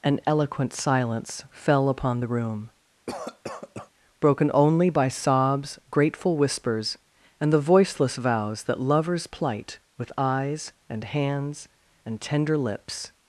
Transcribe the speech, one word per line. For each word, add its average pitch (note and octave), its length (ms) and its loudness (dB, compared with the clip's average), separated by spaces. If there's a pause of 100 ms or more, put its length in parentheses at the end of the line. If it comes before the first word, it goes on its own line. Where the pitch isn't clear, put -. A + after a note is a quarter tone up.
An C#3+ 220 2
eloquent D3 480 0
silence B2 760 -2
fell C#3 360 2
upon B2+ 340 0
the B2 80 -2
room, A2+ 420 -4 (1500)
broken D3 340 4
only D#3+ 360 4
by D3 180 2
sobs, C3+ 720 0 (100)
grateful D#3 460 0
whispers, B2 640 -2 (420)
and D3+ 140 2
the D3+ 60 4
voiceless E3+ 580 4
vows A2 460 -2
that - 180 -2
lovers D#3+ 440 0
plight - 540 -6 (180)
with B2 200 -8
eyes, C3+ 560 -2 (140)
and A2 180 -8
hands, C#3+ 600 -4 (360)
and A2+ 160 -8
tender D3+ 380 0
lips. - 560 -6 (140)